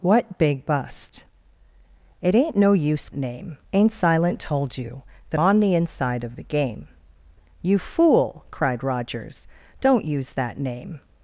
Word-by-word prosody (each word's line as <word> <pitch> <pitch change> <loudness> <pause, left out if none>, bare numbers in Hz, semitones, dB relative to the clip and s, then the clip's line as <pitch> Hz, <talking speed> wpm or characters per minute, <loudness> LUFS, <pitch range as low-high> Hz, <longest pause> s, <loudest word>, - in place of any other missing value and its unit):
"What 195 0 +2
big 145 -5 +1
bust?" 145 -4 -3 1.0
"It 180 +3 +2
ain't 285 +7 +3
no 200 0 +6
use 150 -5 0
name'. 135 +3 -7 0.2
Ain't 210 +3 +5
Silent 170 -4 +2
told 140 -5 -3
you 125 +1 -9 0.3
that 155 - -1
On 195 +6 +5
the 200 -3 +3
inside 130 -8 0
of 120 0 -9
the - - -13
game?" 130 - -3 0.7
"You 195 +3 +3
fool!" 335 - +2
cried 125 -1 -2
Rogers. 125 -3 -5 0.3
"Don't 265 -4 +4
use 140 -4 -3
that 130 -2 -4
name!" 135 +3 -7
150 Hz, 145 wpm, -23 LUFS, 130-195 Hz, 1.0 s, no